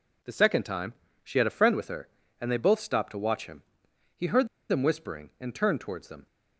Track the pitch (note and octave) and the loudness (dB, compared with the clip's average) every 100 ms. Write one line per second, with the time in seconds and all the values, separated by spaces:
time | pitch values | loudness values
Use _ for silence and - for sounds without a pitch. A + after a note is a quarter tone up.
0 | _ _ - - G#3 B2 G#2 F#2 F#2+ - | _ _ -14 2 4 4 -2 -4 -6 -10
1 | _ _ - C3 A2 - A3+ C#3 - E2 | _ _ -2 2 2 4 4 4 -4 -8
2 | - _ _ _ A#2+ A#2+ E3+ G#3+ - A#2 | -10 _ _ _ -4 0 2 2 0 -2
3 | - G#2 G#2+ A2 - D2+ _ _ _ _ | -2 -4 -2 -4 -6 -16 _ _ _ _
4 | _ _ F3 A3 A#3+ _ _ D#3 C#3 D#3 | _ _ 0 0 0 _ _ 0 2 0
5 | - D#2 D2 _ B2+ - G#3 C#3 - F2 | -6 -12 -14 _ -12 0 0 0 -6 -10
6 | - D2 - _ _ | -10 -18 -18 _ _